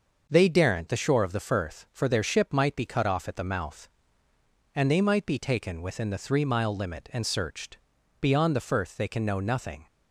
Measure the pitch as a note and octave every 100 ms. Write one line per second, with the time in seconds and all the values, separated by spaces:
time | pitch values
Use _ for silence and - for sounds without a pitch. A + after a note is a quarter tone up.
0 | _ _ _ D#3 F#3+ E3 D3 E2+ E2 B2
1 | - B2+ F#2+ F#2+ - A#2 D#2 - - -
2 | C3+ A#2 G#2 A3 - C#3 C#3 - A#2 B2
3 | G#2+ F#2 - - F#2 F#2+ D#2 - - _
4 | _ _ _ _ _ _ _ - C#3 D#3+
5 | G3+ G#3 - C#3+ - A#2+ - E2 F#2 -
6 | A2 G2 - C#3 C#3+ A#2+ A2 G2 F#2+ E2
7 | - B2 A2 - D#2+ - - - _ _
8 | _ _ C#3+ C3+ E3 C3 - A#2+ F2+ -
9 | G#2 A#2 G#2+ G2 G2 B2+ - D2 - _
10 | _